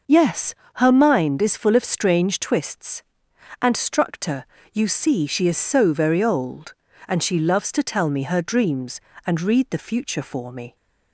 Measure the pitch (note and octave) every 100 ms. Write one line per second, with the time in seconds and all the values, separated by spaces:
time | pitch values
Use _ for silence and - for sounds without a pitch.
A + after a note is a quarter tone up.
0 | - D#4 C#4 - - - _ - B3+ C4
1 | D4 A#3+ D#3 C#3 G#3 - G#3+ A#3 - -
2 | G3+ F3 F3+ - - G3+ - - - -
3 | _ _ _ _ - - B3 A#3 - -
4 | - - F3 C#3 - _ _ G#3+ G#3+ -
5 | D#4+ A#3 D3 - F3+ E3+ - C#4 G3 D3
6 | D#3 E3 A3+ D#3 B2+ C3+ D#3+ - _ _
7 | - F3+ - F3 D#3+ F#3+ - - - G#3+
8 | D#3+ C#3 C3+ F3+ F3 A#3+ G#3 C3+ B2 -
9 | _ - - E3 F3+ A#3+ B3+ E3 - A#3
10 | - - - C3 B2 B2+ A#2+ _ _ _
11 | _